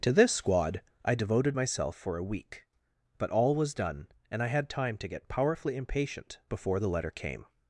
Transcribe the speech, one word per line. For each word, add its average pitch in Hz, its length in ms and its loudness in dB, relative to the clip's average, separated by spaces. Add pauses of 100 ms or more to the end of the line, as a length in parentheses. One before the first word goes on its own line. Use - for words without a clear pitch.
To 123 100 2
this 214 220 6
squad 90 480 2 (240)
I 120 80 2
devoted 120 420 2
myself 127 440 -2
for 87 200 -4
a 85 60 -4
week; - 420 -8 (520)
but - 140 -4
all 123 240 4
was 151 200 0
done, 78 320 -4 (240)
and 110 100 -4
I 120 60 0
had 143 220 -2
time 123 300 -4
to 95 100 -8
get 85 180 -10
powerfully 143 480 -2
impatient - 640 -6 (120)
before 95 300 -2
the 104 80 0
letter 82 220 -2
came. 64 360 -10 (240)